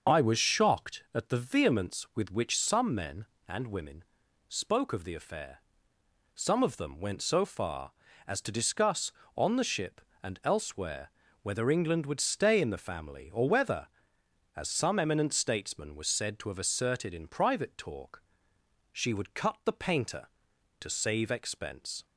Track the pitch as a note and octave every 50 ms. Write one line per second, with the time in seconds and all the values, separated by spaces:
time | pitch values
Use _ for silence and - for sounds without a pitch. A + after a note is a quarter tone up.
0 | _ - D3+ E3 C3 A2 A2+ A2 - - - - G#3+ G3+ B2 - _ - - -
1 | - _ - C3 - _ C3 A#2+ A#2+ C3 - C#4+ C#4+ A3 C3 G#2 F#2 F2+ - -
2 | - _ _ A#2 G#2+ - F2+ A2 A#2+ - - - - - G3+ A3+ B3+ A3 C3 G2+
3 | E2 D2 D2+ F#2+ G#2+ _ _ _ _ - F2+ G#2+ C3 A2+ G2 F#2+ D2+ C#2+ C#2+ E2
4 | - _ _ _ _ _ _ _ _ _ - - - _ G#3+ B3 C#4 - - G2+
5 | E2 F2 E2 D2+ - - E2+ D#2 C#2+ C2 B1+ - _ _ _ _ _ _ _ _
6 | _ _ _ _ _ _ _ - - - G3 B3 C4 E3+ - - E2+ D2 C#2 D2+
7 | F#2+ G2+ G2 - - - D#3 F3 G3+ - - - G2+ E2+ D2 C2+ C2+ C#2 _ _
8 | _ - - - - - G2+ - - - G2+ A2+ A#2 - - - G#3+ G#3+ E3+ -
9 | - - _ - - - _ - B2+ F3+ A#3 C4 A#3 - - - F#2+ F2 _ -
10 | _ _ _ _ - G2 F#2 - - C#3+ F#3+ A3 - - - - F#2 D#2+ D2 C2+
11 | C#2+ - _ _ _ _ _ _ _ G2+ G2+ A2+ A2+ C3 D#3 F3 F3 D#3 E3 E3+
12 | C#3+ C#3 C#3+ C3 - - - - G3 G#3+ A3 G#3 D#3 A#2 F#2+ - - - F2+ E2
13 | D#2 D2 C#2+ C#2 C2 D#2 F#2+ A2+ B2+ C#3+ G#3 C4 C#4 - G#2+ D#2 C#2+ - _ _
14 | _ _ _ _ _ _ _ _ _ _ _ - D2+ - - - - E3+ G#3 G3+
15 | D#3+ D#3 D3+ D#3 D3+ D3 - - - - A#2 G#2+ G2 - - - D2+ D2 D2 D2
16 | D2+ - - - G#2+ G#2 G#2+ - - G#2+ F#2+ F#2 - - - - B2+ B2 B2+ -
17 | - G2+ F2 E2 D#2+ - - - F#3 A#3+ C#4 G#3 C3+ - _ - - - D2+ C#2
18 | C2 - - - _ _ _ _ _ _ _ _ _ _ _ _ _ _ _ -
19 | - B2 A2 G2 G2 - _ - - G#3+ - _ _ - - _ - - F3 C#3+
20 | A2 - - C#2 A#1+ - _ _ _ _ _ _ _ _ _ _ - - - -
21 | - A2+ G#2+ A2+ A2+ A2 B2 A#2 - - - _ - D2 C2+ C2+ _ - - -
22 | - _ _